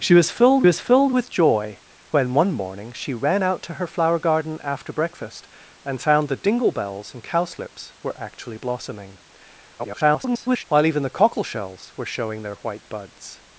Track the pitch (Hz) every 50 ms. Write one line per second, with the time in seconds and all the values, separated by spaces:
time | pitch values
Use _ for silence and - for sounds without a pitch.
0 | - - 180 175 170 - - - 240 254 269 269 254 180 165 - - - 240 269
1 | 277 269 247 254 233 - - - 165 147 113 104 104 107 104 - _ _ - _
2 | _ - - 147 131 123 123 139 175 202 160 107 98 92 95 98 104 120 117 -
3 | - - 127 113 123 147 180 202 190 185 190 - - - 160 135 185 - - -
4 | 165 165 170 160 - 170 156 160 151 156 156 160 - 143 139 - - - - 151
5 | 160 165 - - 117 104 - - - _ - - - - - - _ 139 135 131
6 | - 160 151 151 151 135 139 117 - 196 226 240 254 208 127 123 104 101 98 98
7 | 104 - - 123 - - - 170 180 170 - - 95 - _ - - - - _
8 | - 139 - - 120 104 - - - 123 110 110 - 127 123 123 - - 117 104
9 | 101 95 98 - _ _ - - - - - - - - - - 233 214 202 -
10 | 254 - - - - 247 247 - - 247 254 - - - 151 147 151 160 139 147
11 | 139 131 - - 196 220 - 233 185 - - 117 101 95 95 - - - - -
12 | 123 - - - 117 110 110 110 107 107 101 - - 117 104 110 _ _ 110 104
13 | 101 92 _ - - - - - - - -